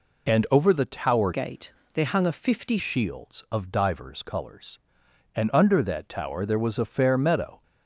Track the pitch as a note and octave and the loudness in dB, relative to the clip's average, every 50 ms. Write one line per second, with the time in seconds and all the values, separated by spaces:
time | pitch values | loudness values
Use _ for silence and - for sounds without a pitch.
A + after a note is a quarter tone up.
0 | _ _ _ _ _ - A2+ A2 G#2+ - C3+ C#3+ D3+ G3+ F#3 D3 B2+ - - - | _ _ _ _ _ 2 2 2 4 4 4 4 6 4 2 2 0 -4 -4 -4
1 | - C3 B2 A#2 G#2 F#2 - C3+ B2+ B2 C3 - - - _ _ _ _ _ D#3+ | 0 2 2 4 2 2 0 -2 -6 -6 -8 -14 -16 -20 _ _ _ _ _ -2
2 | D#3 B2+ - G3 F3+ F3 D#3 - - C4 A#3 - - - A#3 F#3+ - - - C3+ | -2 0 2 2 2 0 -2 -2 -2 -2 -2 -2 -2 -4 -4 -4 -2 -2 -2 -2
3 | A2 E2+ C2+ B1+ A#1+ _ - - - _ - A2 F#2 F#2 - G#2 G2 F#2+ F2+ - | -2 -2 -4 -10 -14 _ -20 -20 -10 _ -6 -6 -4 -2 -2 0 0 0 -2 -4
4 | C2+ C2 - - - - - F2+ C#2 A1+ - - - - - _ _ _ _ _ | -10 -16 -16 -14 -12 -6 -6 -6 -6 -8 -16 -20 -20 -20 -20 _ _ _ _ _
5 | _ _ _ _ _ _ _ A#2 A2+ A2 - C#3+ G3 G#3 G3+ E3 A2 F2+ D#2+ D2+ | _ _ _ _ _ _ _ -2 -2 2 4 4 6 6 4 2 2 0 -4 -6
6 | - _ - - D#2 C#2 C#2+ E2+ G2 G#2 G#2+ A2 A2+ A#2 G#2+ - A#2 - _ - | -8 _ -8 -8 -6 -6 -4 -6 -2 -2 -2 0 0 -2 -2 -2 -4 -4 _ 0
7 | C3 C3 C3 C3 C#3 D#3+ F3 A2+ - - - _ _ _ _ _ _ | 2 2 2 2 2 0 0 0 -2 -8 -10 _ _ _ _ _ _